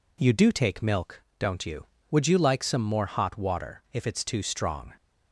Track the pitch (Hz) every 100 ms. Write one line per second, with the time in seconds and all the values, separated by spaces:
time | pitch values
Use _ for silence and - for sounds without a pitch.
0 | _ - 127 110 226 - 110 - 110 101
1 | 87 - _ _ 107 92 85 76 - _
2 | _ 151 147 185 147 131 - 135 107 107
3 | 101 - 92 - 95 87 - - _ 123
4 | 117 - - 110 - - 95 73 62 -
5 | _ _ _